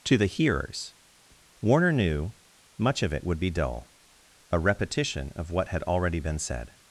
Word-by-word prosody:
To 135 Hz, -, +6 dB
the 105 Hz, -, +4 dB
hearers, 95 Hz, -, 0 dB, 0.7 s
Warner 150 Hz, +11 st, +6 dB
knew, 90 Hz, -, +1 dB, 0.4 s
much -, -, +2 dB
of -, -, 0 dB
it -, -, -3 dB
would 85 Hz, -2 st, -2 dB
be 95 Hz, +1 st, 0 dB
dull, 65 Hz, -7 st, -3 dB, 0.6 s
a 85 Hz, -, +3 dB
repetition 100 Hz, -, 0 dB
of 85 Hz, 0 st, -8 dB
what 95 Hz, +2 st, 0 dB
had -, -, -4 dB
already 90 Hz, -1 st, +1 dB
been 75 Hz, 0 st, -4 dB
said. 75 Hz, -, -5 dB
90 Hz, 165 wpm, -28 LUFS, 80-100 Hz, 0.7 s, To